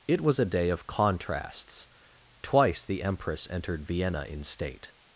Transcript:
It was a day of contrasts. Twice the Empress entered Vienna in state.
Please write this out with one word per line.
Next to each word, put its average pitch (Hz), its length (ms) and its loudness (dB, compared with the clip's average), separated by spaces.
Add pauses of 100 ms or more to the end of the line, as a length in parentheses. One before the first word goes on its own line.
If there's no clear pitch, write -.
It 175 140 2
was 151 180 4
a 123 60 6
day 87 240 2
of 87 180 0
contrasts. - 1000 0 (540)
Twice 135 420 4
the 95 200 -4
Empress 90 480 -2
entered 85 340 -4
Vienna 87 380 0
in 73 200 -8
state. - 500 -8 (220)